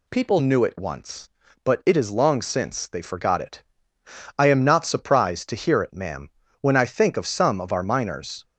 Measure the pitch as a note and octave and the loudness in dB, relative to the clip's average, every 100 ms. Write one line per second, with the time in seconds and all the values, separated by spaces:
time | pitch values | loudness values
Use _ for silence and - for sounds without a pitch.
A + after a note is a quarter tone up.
0 | _ B3 B3 G3 C3+ C3 A2 - F#2+ C#2 | _ -4 0 2 4 2 2 -2 -8 -8
1 | - - - _ _ _ - B2 - E3 | -12 -18 -18 _ _ _ -2 2 2 2
2 | G#2 G#2 D3 C3+ - C3+ F#2+ - - F2+ | 0 0 2 0 -4 -6 -6 -8 -10 -12
3 | - F#2 G2 F2 - - _ _ _ _ | -10 -4 -2 -2 -4 -16 _ _ _ _
4 | - - - - C#3+ C3+ C3 E3 - C#3 | -20 -20 -12 2 4 4 4 2 2 -6
5 | - C3+ F#2+ F2 - A2+ - C3 F#2 F2+ | 2 2 2 -4 -8 -6 0 0 -2 -8
6 | F2+ C2+ C#2+ _ _ _ C#3 C3+ A#2+ - | -8 -10 -14 _ _ _ 2 4 2 2
7 | G#3+ A#2+ F2+ - F3 G2 F2+ F#2 F#2+ C3 | 0 2 -6 0 0 0 -2 -4 0 -2
8 | G#2+ C#2 - - _ | -2 -8 -12 -16 _